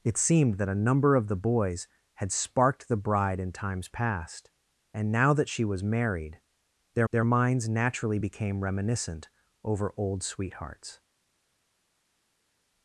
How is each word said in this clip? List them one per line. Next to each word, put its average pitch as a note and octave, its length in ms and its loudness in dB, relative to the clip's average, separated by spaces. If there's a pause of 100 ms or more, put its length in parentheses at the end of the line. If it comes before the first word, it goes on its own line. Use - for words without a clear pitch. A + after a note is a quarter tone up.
It A2+ 140 0
seemed C#3+ 400 4
that G2 120 0
a F#2+ 60 0
number C3+ 400 4
of A2+ 120 2
the G#2 80 0
boys G2 520 0 (280)
had G2 160 -4
sparked - 560 0
the A#2+ 100 0
bride G2 420 0
in F#2 120 -4
times F#2+ 360 -6
past, G2+ 640 -6 (440)
and G#2+ 180 -2
now B2+ 220 4
that C#3+ 160 0
she - 140 -4
was G2 200 -2
married, G2+ 560 -2 (540)
their A2+ 160 2
their A#2 140 2
minds A#2+ 460 2
naturally A2+ 500 0
became G2 460 -4
reminiscent G2 640 -4 (360)
over G#2 340 -4
old G2 260 -4
sweethearts. - 760 -10 (1800)